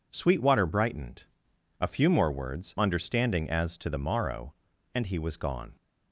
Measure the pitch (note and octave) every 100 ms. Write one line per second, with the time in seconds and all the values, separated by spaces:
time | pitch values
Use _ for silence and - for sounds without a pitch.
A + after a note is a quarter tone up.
0 | _ - E3+ F#3+ C3+ B2+ F2 G2+ A2+ -
1 | A#1+ - - _ _ _ _ _ F2+ -
2 | D#3 D#3 D#2+ C2+ C2 C#2+ - - G#2 F2
3 | - A#2+ B2 F2+ D#2+ E2 E2 - D#2+ C#2+
4 | C#2+ A2+ D#2+ A1+ B1 _ _ _ _ B2
5 | G#2 F2+ D#2+ - D2+ B1+ A1 - _ _
6 | _